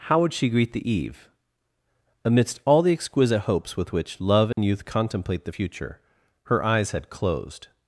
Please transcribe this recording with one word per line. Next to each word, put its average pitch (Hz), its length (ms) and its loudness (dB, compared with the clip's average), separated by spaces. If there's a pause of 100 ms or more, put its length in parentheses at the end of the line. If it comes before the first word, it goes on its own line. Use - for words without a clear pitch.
HOW 160 140 2
WOULD 170 140 0
SHE 131 160 -2
GREET 117 240 2
THE 120 180 -4
EVE? 67 380 -4 (960)
Amidst 120 400 2
all 147 160 6
the 175 100 2
exquisite 123 500 2
hopes - 360 -2
with 90 160 -4
which 82 260 -4
love 104 300 4
and 110 160 -2
youth 101 180 0
contemplate 104 640 -4
the - 80 -8
future, - 500 -8 (440)
her 113 180 0
eyes 110 300 0
had - 160 -8
closed. - 600 -6 (180)